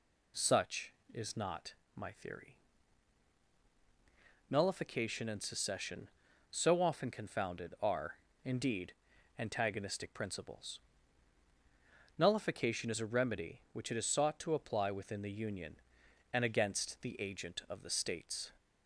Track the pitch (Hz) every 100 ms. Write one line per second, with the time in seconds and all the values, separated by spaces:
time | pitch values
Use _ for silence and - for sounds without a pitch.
0 | _ _ _ - - 117 92 - - _
1 | - - 107 - 98 82 - - _ -
2 | 95 - - - - - _ _ _ _
3 | _ _ _ _ _ _ _ _ _ _
4 | - _ - - _ 135 185 185 - 135
5 | 113 - 113 104 - 113 - 95 - 104
6 | - _ _ - _ - 160 175 175 -
7 | 127 - 107 - 95 87 85 - 104 85
8 | 78 - _ _ 131 127 135 101 87 -
9 | _ - _ - 110 - 113 101 98 -
10 | - - 104 - - - - - - _
11 | _ _ _ _ _ _ - _ - -
12 | - - 170 214 - - 120 113 113 110
13 | 110 120 127 98 82 - _ 120 - 117
14 | - - 151 - - 151 - 107 98 98
15 | 95 104 101 101 110 98 78 - _ _
16 | - _ _ 123 120 113 104 98 - -
17 | 127 - 101 98 87 - - 92 - -
18 | - 87 - - - - _ _